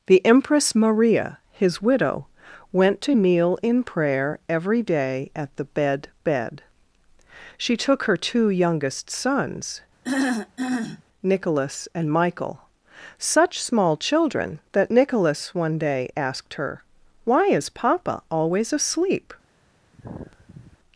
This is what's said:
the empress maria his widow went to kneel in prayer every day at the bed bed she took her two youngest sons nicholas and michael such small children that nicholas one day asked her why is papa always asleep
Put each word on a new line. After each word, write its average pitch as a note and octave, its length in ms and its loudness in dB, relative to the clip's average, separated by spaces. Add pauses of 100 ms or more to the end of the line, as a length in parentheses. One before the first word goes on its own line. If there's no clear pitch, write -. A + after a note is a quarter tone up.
the F#3+ 180 6
empress C4+ 480 4
maria A3 640 2 (140)
his F#3 300 0
widow G3 460 0 (440)
went F#3+ 300 2
to D4 140 0
kneel F3+ 480 4
in A#3+ 220 2
prayer C#3+ 560 0 (100)
every F#3 320 0
day C#3 540 -2
at D3+ 220 -8
the D3 80 -6
bed C#3+ 420 -2 (160)
bed C#3 400 -2 (960)
she - 180 0
took C4+ 280 0
her F#3+ 140 2
two A3+ 320 0
youngest E3+ 640 -2
sons - 680 -4 (1400)
nicholas E3+ 720 -2
and D#3+ 180 -2
michael E3+ 480 -2 (580)
such - 440 0
small F3+ 340 2
children A#3 640 -2 (120)
that G3 180 0
nicholas A3 640 2
one D#3+ 240 -2
day C#3 400 -2
asked C3 360 -6
her C#3 300 -8 (400)
why D4 220 2
is G3+ 240 2
papa - 600 -2
always E3+ 440 0
asleep - 580 -2 (1600)